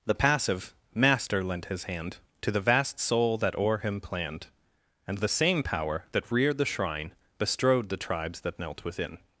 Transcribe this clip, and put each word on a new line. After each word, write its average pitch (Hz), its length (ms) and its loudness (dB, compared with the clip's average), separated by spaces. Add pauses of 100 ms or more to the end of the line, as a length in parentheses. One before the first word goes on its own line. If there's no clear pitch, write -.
The 107 100 2
passive 135 580 0 (200)
Master 120 500 4
lent 90 220 -4
his 92 180 -6
hand 85 340 -6 (240)
To 110 100 0
the 101 80 0
vast 120 400 2
soul 117 380 2
that 110 180 0
o'er 107 220 2
him 101 240 -2
planned; 80 460 -6 (600)
And 98 120 -4
the 104 80 2
same 165 360 2
power 78 480 -2
that - 200 -2
reared 135 260 2
the 143 80 2
shrine 80 480 -4 (240)
Bestrode 123 520 2
the 92 80 -2
tribes 85 440 -4
that - 180 -4
knelt 82 240 -6
within. 82 360 -6 (220)